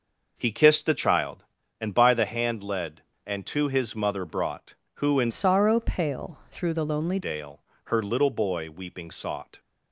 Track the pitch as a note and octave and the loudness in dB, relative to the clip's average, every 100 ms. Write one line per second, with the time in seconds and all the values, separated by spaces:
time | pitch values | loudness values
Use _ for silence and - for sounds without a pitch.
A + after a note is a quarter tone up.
0 | _ _ _ _ A#2+ - D3+ D3+ - D3+ | _ _ _ _ -4 6 6 6 0 0
1 | G#2 F2 C#2+ - _ _ _ _ A2 G2 | 2 2 0 -10 _ _ _ _ -2 4
2 | B2 A#2 G2+ A#2 A#2+ A2+ G2+ F#2+ E2 D2+ | 6 4 0 0 -2 -4 -4 -4 -4 -10
3 | _ _ - G2+ G2 D3 D3 C3+ A#2+ A2 | _ _ -6 -6 -4 -2 0 0 -2 -2
4 | G#2 F#2+ F2 F#2+ E2 C#2+ - - _ - | -2 -2 -4 -2 -2 -4 -14 -20 _ -2
5 | D3 C#3 A#2+ - F#3+ F#3+ G#3 A3+ - - | 0 2 2 2 2 4 4 2 0 0
6 | D#3 C3+ - D3 - - E3+ D#3+ D3+ D3+ | -2 -2 -8 -14 -20 -6 -4 -2 -2 -2
7 | E3 F#3+ E2+ D#2 D2 C#2+ _ _ - A2+ | -2 -2 -4 -6 -8 -16 _ _ -2 -2
8 | G2+ A#2+ - A2+ G2+ F2 D#2+ D#2+ F2+ F2 | 0 0 0 0 -2 -2 -6 -10 -12 -10
9 | E2+ - F#2 D2 - - _ _ _ | -12 -10 -8 -8 -10 -20 _ _ _